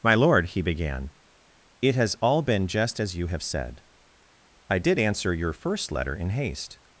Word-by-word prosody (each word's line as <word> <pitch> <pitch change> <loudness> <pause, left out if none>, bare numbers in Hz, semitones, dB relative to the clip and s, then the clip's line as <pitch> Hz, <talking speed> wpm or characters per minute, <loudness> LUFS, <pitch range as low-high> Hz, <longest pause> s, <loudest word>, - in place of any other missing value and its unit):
"My 115 -1 +8
lord," 135 - +6
he 95 +1 -3
began, 75 -6 -4 0.7
"it 130 +1 +4
has 115 -6 +2
all 140 +8 +4
been 110 - +1
just 110 +5 -1
as 105 -4 -2
you 85 0 -4
have 90 -2 -5
said. - - -5 0.9
I - - +3
did 180 +3 +3
answer 105 -3 +1
your 85 -1 -2
first 200 - -4
letter 65 +2 -3
in 85 +3 -5
haste." 135 +5 -5
100 Hz, 180 wpm, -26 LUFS, 85-120 Hz, 0.9 s, My